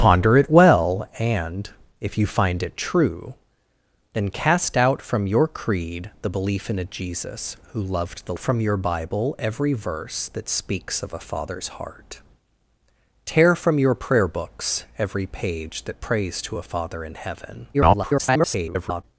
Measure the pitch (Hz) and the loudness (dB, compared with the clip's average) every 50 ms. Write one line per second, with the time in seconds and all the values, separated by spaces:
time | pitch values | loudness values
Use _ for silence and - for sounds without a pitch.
0 | - 104 90 90 90 110 117 135 143 - 156 165 180 180 123 87 82 87 90 98 | 8 6 6 6 6 6 6 6 6 8 8 10 10 10 8 6 4 0 0 -2
1 | - - - - 113 117 117 92 82 82 85 98 101 - - _ - _ _ _ | -4 -10 -6 -4 -2 0 0 -2 -2 -4 -6 -8 -8 -10 -12 _ -20 _ _ _
2 | - 101 - 110 104 - - - 101 92 90 85 87 82 - - - - - 180 | -8 -4 0 0 0 2 2 2 2 2 2 -2 -4 -6 -6 -8 -8 0 2 2
3 | 156 98 80 85 - - 131 _ _ _ _ _ _ _ _ _ _ _ _ _ | 2 2 0 -4 -12 -14 -16 _ _ _ _ _ _ _ _ _ _ _ _ _
4 | _ _ - 113 101 98 - - - 151 170 175 - - - 123 123 131 139 - | _ _ -4 -2 -2 -2 -4 -2 2 2 2 2 0 0 2 2 2 2 2 -2
5 | - - - 107 101 95 101 120 156 156 - - - - 101 87 85 82 85 87 | -4 -4 -2 -2 0 2 2 2 2 0 -2 -6 -2 -2 -2 -2 -2 -6 -8 -10
6 | 95 - - - - 104 92 98 95 101 101 95 - - 110 95 90 - - - | -10 -12 -14 -6 -6 -4 -2 -2 -2 0 -2 -2 -2 -4 -4 -4 -4 -6 -8 -8
7 | 95 90 85 - - 92 - 113 - - - - - - - 113 98 92 92 87 | -8 -6 -6 -8 -8 -8 -10 -10 -10 -12 -12 -14 -18 -8 -6 -6 -4 -2 -2 -2
8 | 85 - - - - - 90 - - - 127 117 110 104 104 98 95 92 85 82 | -4 -4 -8 -12 -8 -8 -8 -4 -2 -2 0 0 2 0 0 0 0 -2 -2 -2
9 | 82 82 - 104 113 127 - - 127 110 110 - 143 147 139 113 98 92 80 78 | -4 -4 -4 -2 -2 -2 -4 -4 -4 -4 -2 -2 -2 -2 -2 -2 -4 -6 -6 -6
10 | 82 - - - - - - - - - - - - - 104 90 - - - - | -8 -10 -8 -10 -10 -8 -8 -10 -6 -6 -6 -6 -4 -4 -6 -6 -4 -6 -6 -6
11 | - 98 - 82 - - - 80 78 - 90 92 - - - - - - - - | -6 -8 -10 -12 -8 -6 -6 -6 -6 -6 -8 -10 -10 -12 -10 -10 -12 -12 -12 -16
12 | - - - - - _ - _ _ _ _ _ _ _ _ _ _ _ _ _ | -18 -20 -20 -20 -20 _ -20 _ _ _ _ _ _ _ _ _ _ _ _ _
13 | _ _ _ _ _ - - 160 165 175 175 - - 170 156 143 135 135 123 - | _ _ _ _ _ -2 4 6 6 6 6 4 2 2 2 4 4 2 2 0
14 | - - 131 117 98 85 - 87 82 - - - - - - - - - - - | 0 2 4 4 4 2 0 -6 -8 -8 -12 -8 -6 -6 -6 -6 -8 -10 -6 -4
15 | 107 95 - 98 95 - - - - 98 85 80 78 80 - - - - - - | -4 -4 -2 -6 -6 -6 -6 -6 -4 -4 -4 -4 -8 -8 -10 -10 -10 -10 -10 -10
16 | - - 120 107 98 87 - - - - 113 104 - - - 87 82 82 - 82 | -4 -2 -2 -2 -2 -4 -6 -8 -8 -8 -8 -8 -8 -6 -6 -4 -4 -4 -6 -10
17 | 80 78 80 - - 95 85 - - - - 117 120 - - 143 143 87 101 104 | -10 -10 -12 -10 -10 -10 -10 -10 -12 -16 -16 -16 -16 -4 2 6 8 8 8 6
18 | 92 - 147 139 - - - 156 160 - - 101 85 80 87 92 - - 85 87 | 4 0 0 0 2 2 2 2 2 0 0 -4 -4 -2 -4 -6 -4 -4 -6 -6
19 | - _ _ | -6 _ _